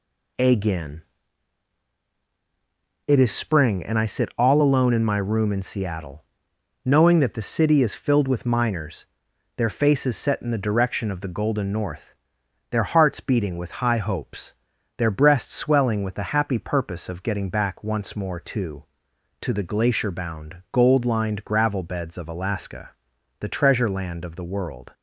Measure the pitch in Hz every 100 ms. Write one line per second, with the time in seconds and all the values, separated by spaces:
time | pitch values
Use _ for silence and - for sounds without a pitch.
0 | _ _ _ - 127 117 104 90 76 78
1 | _ _ _ _ _ _ _ _ _ _
2 | _ _ _ _ _ _ _ _ _ _
3 | - 139 127 - - 151 127 95 - 113
4 | 110 - 117 - 123 151 143 131 127 117
5 | 113 104 98 110 107 98 - 101 92 82
6 | 76 71 _ _ _ _ _ _ 127 143
7 | 170 170 127 - - - 156 151 113 -
8 | - 147 135 123 123 117 117 90 76 -
9 | - _ _ _ _ - 113 - 147 147
10 | 135 113 - 139 120 113 101 110 120 -
11 | 110 92 92 87 107 107 98 107 98 73
12 | - _ _ _ _ _ _ 120 - 165
13 | 151 - - 123 101 87 87 - 120 117
14 | 98 90 67 - - _ _ _ _ -
15 | 113 98 147 139 - - - 147 131 104
16 | 98 98 95 147 147 120 - 143 - 85
17 | - 92 - 104 95 107 98 - 107 107
18 | 101 107 95 87 - 110 87 71 - _
19 | _ _ _ _ - 101 92 104 120 110
20 | 104 90 87 80 78 90 _ 127 123 131
21 | 120 113 110 101 - 110 113 101 87 90
22 | 82 90 80 85 95 98 - 62 - _
23 | _ _ _ _ 104 - 143 120 113 95
24 | 92 85 85 82 87 98 87 64 62 _